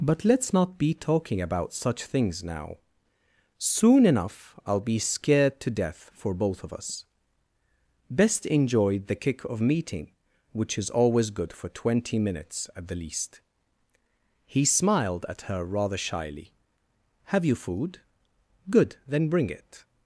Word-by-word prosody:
"But 160 +5 0
let's 255 +3 +4
not 185 -1 +2
be 150 +2 +2
talking 155 - -1
about 90 0 -4
such 120 -1 -3
things 105 - -1
now. 80 -3 -10 0.8
Soon 240 +2 +7
enough 135 - -1
I'll 100 0 0
be 115 +3 -1
scared 135 +5 +3
to - - -4
death 100 -9 -5
for - - -4
both 95 0 -2
of - - -11
us. - - -8 1.0
Best 210 - +3
enjoy 120 -9 +3
the 100 +1 -4
kick 130 +2 -3
of 120 -2 -6
meeting, 150 - -1 0.4
which 110 0 -3
is 100 - -2
always 120 -2 +3
good 85 -5 -7
for 90 - -11
twenty 115 +5 -1
minutes 95 -8 -3
at 90 -2 -13
the 90 - -7
least." 85 -3 -6 1.1
He 135 +1 +1
smiled 160 - +3
at - - -10
her 95 -3 -5
rather 100 +2 -2
shyly. 75 -4 -6 0.7
"Have 195 -3 +1
you 135 - +4
food? 150 - -6 0.7
Good, - - +5
then 150 +3 0
bring 160 - +1
it." - - -15
115 Hz, 145 wpm, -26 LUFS, 95-155 Hz, 1.1 s, Soon